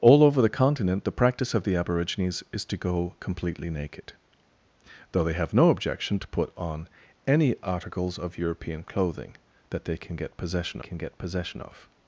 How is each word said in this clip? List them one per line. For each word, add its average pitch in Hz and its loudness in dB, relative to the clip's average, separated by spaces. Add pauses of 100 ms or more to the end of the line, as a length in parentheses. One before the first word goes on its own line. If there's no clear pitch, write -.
All 139 10
over 143 6
the 113 6
continent 117 2
the 101 0
practice 123 0
of 98 0
the 95 0
aborigines 87 -2
is 104 -6
to - -4
go 87 -2
completely 85 -4
naked; 76 -8 (1000)
though 85 2
they 82 0
have 87 -2
no 147 6
objection 90 -2
to - -8
put - -4
on 82 -6 (400)
any 147 2
articles 90 -4
of 87 -6
European 82 -4
clothing - -2 (360)
that 85 -6
they 82 -4
can - -10
get 78 -8
possession 87 -4
can - -10
get 80 -10
possession 90 -6
of. - -16 (180)